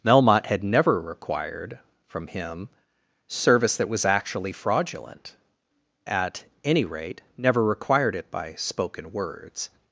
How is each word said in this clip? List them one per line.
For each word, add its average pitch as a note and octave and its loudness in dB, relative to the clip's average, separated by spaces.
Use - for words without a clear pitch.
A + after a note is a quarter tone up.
Melmotte A2+ 6
had G2 0
never A#2 2
required E2 -8
from E2 -8
him E2+ -10
service A#2 4
that A2 -2
was A2 -2
actually G2 0
fraudulent, G2+ -4
at F#2 -4
any D3 2
rate D#2+ -8
never A#2+ 2
required A2 2
it E2+ -10
by E2 -8
spoken - -6
words. - -8